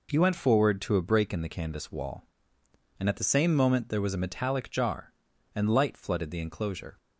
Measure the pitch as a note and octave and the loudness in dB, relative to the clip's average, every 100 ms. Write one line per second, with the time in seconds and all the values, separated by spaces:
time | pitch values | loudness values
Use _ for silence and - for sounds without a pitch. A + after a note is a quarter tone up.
0 | - D3 F3+ E3+ C3+ A2 G#2+ G2+ - G2+ | -2 2 2 2 4 6 4 2 0 0
1 | F2 A2 G#2 F2 D#2+ - D#2+ D2+ - D2+ | 4 2 2 -2 -4 -4 -6 -6 -8 -8
2 | C2+ - _ _ _ _ _ _ _ _ | -8 -10 _ _ _ _ _ _ _ _
3 | G2 - - C#3 E3+ D3+ C3 B2+ - G#2+ | -4 -2 0 2 2 2 4 2 0 -2
4 | G2+ F#2+ F#2 - B2+ C3+ - - A#2 - | -2 -2 -4 -4 -4 -4 -4 -2 -2 -4
5 | - _ _ _ _ G#2 G#2 A#2 C#3+ - | -12 _ _ _ _ -2 2 2 0 -4
6 | - F2 D#2+ E2+ E2 - G#2 F#2 - - | -4 -4 -2 -6 -8 -4 -4 -4 -12 -18
7 | _ | _